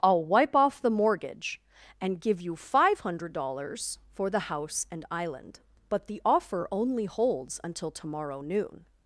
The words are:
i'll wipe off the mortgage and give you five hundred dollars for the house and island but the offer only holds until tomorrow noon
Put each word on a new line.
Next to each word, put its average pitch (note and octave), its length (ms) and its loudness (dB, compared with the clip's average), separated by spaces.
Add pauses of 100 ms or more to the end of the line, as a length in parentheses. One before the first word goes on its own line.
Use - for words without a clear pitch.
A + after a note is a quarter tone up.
i'll F3+ 200 6
wipe G#3+ 320 4
off C#4 260 4
the B3 100 2
mortgage G#3 680 0 (400)
and F#3 220 -4
give G#3 180 2
you F3 160 -6
five F4 440 4
hundred E3+ 340 -6
dollars C#3 640 -6 (160)
for G3 160 -2
the G3 220 0
house D3+ 400 -4
and E3 180 -10
island E3 500 -6 (300)
but G3+ 180 -2
the G#3+ 160 -10
offer A3+ 480 2
only A3+ 340 0
holds F3+ 560 -2
until E3+ 280 -6
tomorrow D3+ 520 -8
noon E3+ 460 -4 (180)